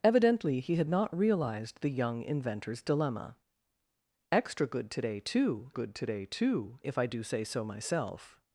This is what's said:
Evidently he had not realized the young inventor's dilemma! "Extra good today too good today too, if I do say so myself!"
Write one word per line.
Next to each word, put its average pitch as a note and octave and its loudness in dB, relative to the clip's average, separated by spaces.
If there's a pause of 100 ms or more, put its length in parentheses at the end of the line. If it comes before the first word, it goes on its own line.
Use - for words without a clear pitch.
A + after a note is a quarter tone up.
Evidently A3+ 6
he E3 0
had D#3+ 2
not F3+ 0
realized D3 0
the D3 0
young A#2+ 0
inventor's A#2 -2
dilemma! C#3+ -2 (960)
"Extra F3 2
good A#2+ -6
today A2 -4
too C3+ 0
good A2+ -6
today G#2+ -4
too, C3+ -2
if - -4
I B2 2
do A#2 -4
say A2 -4
so A2+ -4
myself!" G#2+ -6 (140)